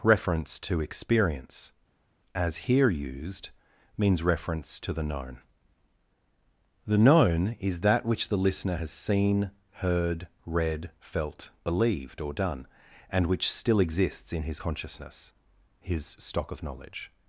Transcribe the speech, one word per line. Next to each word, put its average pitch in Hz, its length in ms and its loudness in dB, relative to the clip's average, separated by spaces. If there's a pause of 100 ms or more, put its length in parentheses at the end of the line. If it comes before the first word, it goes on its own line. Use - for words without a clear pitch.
"Reference 92 560 2
to 85 220 -2
experience, 78 920 -2 (640)
as 87 220 -2
here 127 320 2
used, 71 600 -6 (480)
means 95 240 4
reference 82 600 -2
to 87 120 -4
the 78 100 -4
known. 65 380 -6 (1400)
The 104 120 4
known 110 640 6
is 90 220 -2
that 107 240 2
which 113 240 -2
the 101 80 0
listener 95 400 0
has 80 160 -4
seen, 101 600 0 (240)
heard, 85 520 0 (180)
read, 80 540 -2
felt, - 520 -6 (120)
believed 85 580 -2
or 73 120 -6
done, 71 340 -4 (420)
and 92 180 2
which 90 220 0
still - 300 2
exists 87 540 0
in 80 100 -4
his 78 160 -6
consciousness - 760 -8 (480)
his 82 380 -4
stock - 340 -4
of 73 100 -10
knowledge. - 480 -12 (180)